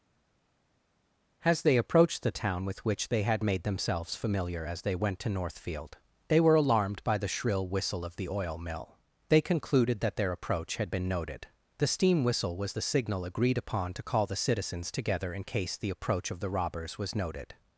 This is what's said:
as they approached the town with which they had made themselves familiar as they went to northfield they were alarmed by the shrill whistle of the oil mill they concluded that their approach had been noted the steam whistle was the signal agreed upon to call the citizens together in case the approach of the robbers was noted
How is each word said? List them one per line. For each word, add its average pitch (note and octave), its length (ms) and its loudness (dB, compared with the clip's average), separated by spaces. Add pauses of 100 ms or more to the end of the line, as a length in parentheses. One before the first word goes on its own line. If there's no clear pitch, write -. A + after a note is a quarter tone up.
(1400)
as E3 200 2
they C3+ 140 6
approached E3 440 4
the A2 100 0
town F#2+ 340 -2
with F#2+ 200 -6
which G#2+ 240 0
they A2 140 2
had A2 200 0
made F#2+ 200 0
themselves F#2 520 -2
familiar F2 480 -2
as E2+ 200 -6
they F#2+ 120 0
went F#2+ 240 -2
to A2+ 100 -4
northfield E2 680 -6 (300)
they D#3 120 6
were D#3+ 140 8
alarmed A2+ 500 4
by A2 140 0
the G2+ 100 -2
shrill G2 400 0
whistle F#2 380 -2
of E2+ 100 -8
the F2+ 140 -6
oil E2+ 300 -4
mill E2 360 -8 (340)
they D#3 120 8
concluded B2+ 600 2
that A2 160 -2
their F#2+ 160 0
approach E2+ 420 -4
had G2+ 160 -4
been F#2 160 0
noted E2+ 400 -4 (320)
the D3 80 2
steam F3+ 360 4
whistle A2 340 0
was G2+ 180 -4
the A2 80 -4
signal G#2+ 420 -2
agreed A2+ 340 0
upon F#2 360 -2
to - 100 -8
call G#2+ 240 2
the F#2+ 80 -6
citizens F#2+ 560 -2
together F#2 420 -2
in F#2+ 120 -6
case F#2+ 320 -4
the G#2 140 -4
approach - 380 -2
of F2+ 120 -6
the G2 80 -2
robbers E2+ 500 -4
was G2+ 160 -6
noted D#2+ 400 -4 (240)